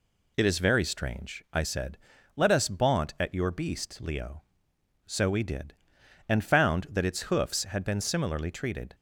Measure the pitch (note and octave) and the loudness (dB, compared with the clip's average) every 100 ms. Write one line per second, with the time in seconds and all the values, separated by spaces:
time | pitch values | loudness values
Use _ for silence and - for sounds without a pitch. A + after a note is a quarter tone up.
0 | _ _ _ - G#2 F2 F#2 B2 E2 - | _ _ _ 2 4 4 4 4 2 -2
1 | C2 B1 - - _ E2 D#2 - C2 - | -6 -6 -10 -14 _ -2 -2 -4 -6 -10
2 | - - _ - F#3+ E3 - F#2+ B2+ A2+ | -20 -20 _ 0 4 4 2 2 2 2
3 | D2+ - F2 F2+ F2+ F2 D3+ E2+ - - | 0 -2 -2 0 0 -2 -6 -6 -8 -10
4 | E2 C#2+ A#1+ D2+ _ _ _ _ _ _ | -6 -6 -8 -12 _ _ _ _ _ _
5 | - - F#2+ G#2 G2 C#2 C#2+ _ _ _ | -10 0 0 0 -2 -6 -8 _ _ _
6 | - - - A2 - D3 B2+ E2+ - G2 | -20 -18 0 0 4 4 4 2 0 0
7 | F2+ - - F3 - - F#2+ G2+ G2 G2+ | 0 -2 -2 0 0 -2 -4 -4 -2 -2
8 | - E3+ A#2+ D#2 E2 - C3 D#2+ A#1+ - | -2 -2 0 -2 -4 -4 -6 -6 -8 -12